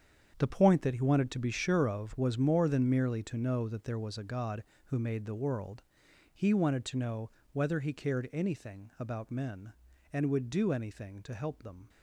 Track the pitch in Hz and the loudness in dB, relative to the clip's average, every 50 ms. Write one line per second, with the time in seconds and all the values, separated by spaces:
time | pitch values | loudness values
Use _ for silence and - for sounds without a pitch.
0 | _ _ _ _ - _ - - 139 135 - - 196 190 185 151 - 139 127 117 | _ _ _ _ -20 _ -2 -2 -2 -2 4 8 8 8 8 6 4 -2 0 2
1 | 131 131 143 139 131 127 - 131 120 120 113 - - 180 180 175 143 113 101 104 | 2 4 4 4 4 0 -2 -2 -2 -2 -2 -2 0 2 4 4 4 2 0 -2
2 | 107 110 - 131 131 127 113 117 131 147 160 170 170 156 139 131 127 123 131 131 | -6 -8 -4 0 0 0 2 2 2 4 4 4 4 4 4 2 4 4 4 2
3 | 131 123 120 113 107 - - 113 120 127 127 120 117 110 117 107 - - 117 113 | 2 0 -2 -4 -4 -4 -4 -2 0 0 0 0 -2 -4 -6 -6 -6 -6 -6 -6
4 | 110 107 101 113 104 101 123 123 120 110 107 107 - _ _ _ _ - 135 120 | -6 -6 -8 -10 -8 -8 -6 -4 -4 -4 -6 -8 -10 _ _ _ _ -4 -2 -2
5 | 117 117 113 113 104 110 107 110 135 143 131 107 95 95 101 110 _ _ _ _ | 0 0 -2 -2 -4 -4 -4 -2 -2 -2 -2 -2 -4 -8 -12 -14 _ _ _ _
6 | _ _ - _ _ _ _ - 190 202 214 202 175 147 139 127 120 - - 131 | _ _ -20 _ _ _ _ 0 2 2 4 4 4 2 2 0 -2 -2 -4 -2
7 | 123 120 113 110 113 - _ _ _ _ - 139 143 147 170 156 135 151 135 - | -2 -2 -4 -6 -8 -10 _ _ _ _ -2 0 0 0 0 -2 -2 -4 -6 -2
8 | - 147 135 127 120 123 - 151 180 202 147 - - 113 98 98 101 113 _ - | -2 0 0 0 -2 -4 -4 -2 -2 -2 -2 -4 -8 -14 -14 -14 -16 -18 _ -10
9 | 127 113 120 110 110 - 120 127 139 127 104 92 98 107 - _ - - - _ | -6 -6 -4 -6 -6 -4 -4 -4 -4 -4 -6 -10 -14 -16 -18 _ -20 -20 -20 _
10 | _ _ - 143 147 139 139 139 127 117 127 185 220 196 139 120 113 107 - - | _ _ -2 0 2 2 2 0 0 0 0 2 2 2 2 0 -2 -6 -8 -10
11 | 107 95 98 101 101 - 117 101 143 156 147 - - 107 90 92 98 - _ _ | -12 -12 -12 -14 -12 -10 -8 -6 -6 -8 -8 -8 -14 -14 -14 -14 -18 -20 _ _